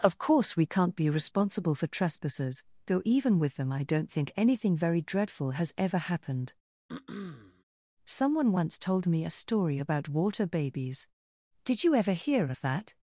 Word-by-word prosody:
"Of 195 -4 +4
course 290 - +3
we 165 - +4
can't 180 +2 0
be 155 -3 +1
responsible 180 +2 +2
for 155 - -3
trespassers, 145 -6 -1 0.2
though 185 -1 0
even 245 -2 +3
with 145 -4 -1
them 135 -1 -3
I 135 +1 -3
don't 155 +2 -1
think 145 -4 -3
anything 220 -3 +2
very 170 +1 +1
dreadful 190 -5 -3
has 155 +3 -2
ever 190 -1 0
happened. 145 -7 -5 1.5
Someone 275 -3 +2
once 175 -3 +1
told 185 -1 -1
me 165 -1 +1
a - - -5
story 165 -6 +1
about 145 +1 -3
Water 195 +7 0
Babies. 140 -6 -4 0.6
Did 255 +5 0
you 320 -5 +6
ever 205 -4 +2
hear 185 - 0
of 130 - -8
that?" 145 - -4
170 Hz, 165 wpm, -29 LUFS, 145-200 Hz, 1.5 s, you